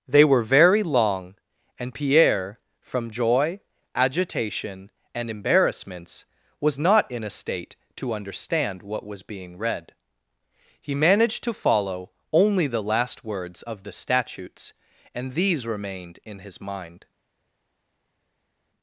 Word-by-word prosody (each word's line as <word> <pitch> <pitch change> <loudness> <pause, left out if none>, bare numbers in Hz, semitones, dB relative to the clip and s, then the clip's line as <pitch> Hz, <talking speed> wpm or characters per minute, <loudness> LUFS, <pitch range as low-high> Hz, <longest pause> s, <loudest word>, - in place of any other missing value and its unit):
They 145 +3 +8
were 135 -5 +5
very 170 - +6
long, 105 - 0 0.4
and 125 0 -6
Pierre, 135 - +3 0.2
from 115 -3 -5
joy, 125 - +1 0.4
agitation, 110 - -1 0.2
and 120 -1 -4
embarrassments, 95 -4 0 0.3
was 145 -2 +1
not 200 +7 +4
in 120 -2 -6
a 105 - -5
state - - -1 0.2
to 125 -3 -3
understand 105 - -1
what 105 +2 -7
was 100 -2 -10
being 95 -4 -12
read. 115 +3 -4 0.9
He 140 -1 -5
managed 200 +10 +4
to 235 - -1
follow 95 - -1 0.2
only 185 0 +4
the 115 -5 -3
last 110 +4 0
words 95 -5 -5
of 110 -4 -10
the 100 - -10
statutes 125 -7 -2 0.4
and 130 +1 -6
these 165 -5 +1
remained 95 -6 -7
in 105 -3 -12
his 100 -1 -9
mind. 95 -4 -10
115 Hz, 125 wpm, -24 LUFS, 100-145 Hz, 0.9 s, They